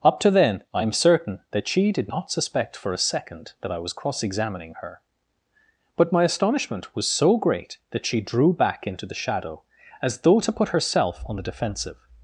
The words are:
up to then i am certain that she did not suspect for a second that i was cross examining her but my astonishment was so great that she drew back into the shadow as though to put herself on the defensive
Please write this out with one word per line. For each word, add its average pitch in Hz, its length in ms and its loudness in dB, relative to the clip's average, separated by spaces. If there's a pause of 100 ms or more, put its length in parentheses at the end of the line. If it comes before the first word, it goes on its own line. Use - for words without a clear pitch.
up - 180 6
to 208 100 6
then 139 320 4 (100)
i 95 80 0
am 110 120 0
certain 160 480 2 (100)
that 104 160 -2
she 202 240 2
did 123 160 -2
not - 240 -6
suspect - 440 -4
for - 180 -4
a 90 60 -4
second - 540 -6 (100)
that 92 100 -6
i 87 60 -4
was 87 140 -6
cross - 320 -6
examining 95 560 -6
her 87 220 -14 (960)
but 170 160 4
my 175 120 4
astonishment 175 720 -2
was 101 140 -4
so 185 260 4
great 139 420 -2 (140)
that - 140 -4
she 113 160 -2
drew 131 320 2
back - 320 0
into 98 220 -6
the - 80 -12
shadow 87 480 -6 (380)
as 127 180 -4
though 196 220 6
to 220 100 0
put - 180 -2
herself 139 560 0
on 101 140 -6
the 95 60 -6
defensive - 680 -8 (140)